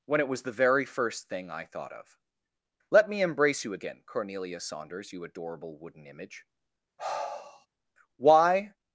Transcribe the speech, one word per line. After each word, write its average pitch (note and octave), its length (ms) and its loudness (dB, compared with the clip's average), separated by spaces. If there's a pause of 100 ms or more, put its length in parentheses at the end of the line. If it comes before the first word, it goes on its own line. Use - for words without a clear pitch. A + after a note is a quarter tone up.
"When C#3 160 2
it C3+ 60 0
was C3 140 -4
the B2+ 100 -8
very B2+ 340 4
first - 460 -4
thing F#2 220 -8
I D#2+ 140 -8
thought D2+ 280 -10
of? - 260 -20 (720)
Let G3 180 8
me G#3 120 -4
embrace D3 440 2
you G#2+ 80 -4
again, E2 340 -8
Cornelia F#2+ 540 -6
Saunders, D#2+ 520 -10
you F2 120 -10
adorable E2 520 -10
wooden D#2+ 300 -18
image! D2 400 -16 (1700)
Why E3+ 580 6 (180)